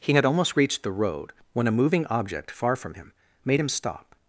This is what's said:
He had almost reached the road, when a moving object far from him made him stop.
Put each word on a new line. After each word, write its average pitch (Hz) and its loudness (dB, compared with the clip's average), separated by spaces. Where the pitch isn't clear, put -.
He 147 0
had 143 6
almost 160 2
reached 139 2
the 104 -2
road, 92 -4
when 120 0
a 113 2
moving 151 2
object 98 -4
far 123 -2
from 82 -12
him 78 -18
made 139 2
him 147 -2
stop. - -8